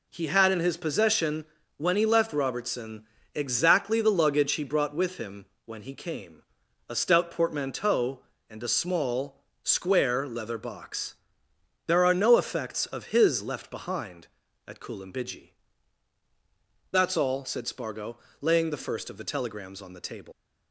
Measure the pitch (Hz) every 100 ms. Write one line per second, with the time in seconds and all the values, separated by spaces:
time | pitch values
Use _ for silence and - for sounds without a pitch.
0 | _ - 156 190 190 185 175 175 160 147
1 | 220 - 156 156 - _ _ _ 165 196
2 | 220 226 214 147 135 120 123 127 113 110
3 | - _ _ - 139 120 165 190 196 226
4 | 214 185 151 143 147 - 139 151 147 147
5 | 185 - 104 101 95 _ - 113 107 139
6 | 175 135 90 76 _ _ _ _ - 120
7 | - 170 170 - 165 147 135 - 208 147
8 | 123 135 _ _ _ 110 117 - 175 180
9 | 131 123 143 _ _ _ - - 180 190
10 | 131 123 143 117 110 113 120 95 85 -
11 | - - _ _ _ _ _ _ - 175
12 | 180 180 214 233 - 160 127 - - 131
13 | - 226 202 113 107 127 - 113 - 185
14 | 104 87 - _ _ _ - 107 - 104
15 | 92 127 123 101 - _ _ _ _ _
16 | _ _ _ _ _ _ _ _ _ 185
17 | 180 170 135 135 135 127 113 - 113 107
18 | 107 117 _ _ 147 165 165 143 - 110
19 | - 101 107 143 123 101 95 95 92 90
20 | - 110 85 - _ _ _